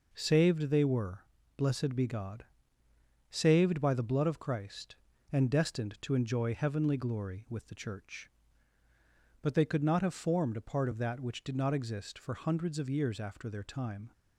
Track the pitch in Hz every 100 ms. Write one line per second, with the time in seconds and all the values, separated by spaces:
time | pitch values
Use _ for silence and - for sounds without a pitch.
0 | _ - - 156 175 160 147 147 143 127
1 | 98 101 _ _ _ - 139 127 147 123
2 | 123 117 95 110 - _ _ _ _ _
3 | _ _ _ - 165 160 180 160 139 123
4 | 113 131 160 147 - 117 98 - - -
5 | _ _ _ 143 131 143 165 - 107 -
6 | - 131 117 120 117 113 147 151 151 139
7 | 120 110 98 95 - 113 - - - 95
8 | - - - _ _ _ _ _ _ _
9 | _ _ _ _ 151 151 147 156 151 175
10 | 185 - 165 175 143 110 - 143 127 110
11 | 120 120 123 - - 131 135 147 117 104
12 | - - - - 160 160 170 151 131 143
13 | 139 104 104 - 120 104 95 135 123 101
14 | 117 _ _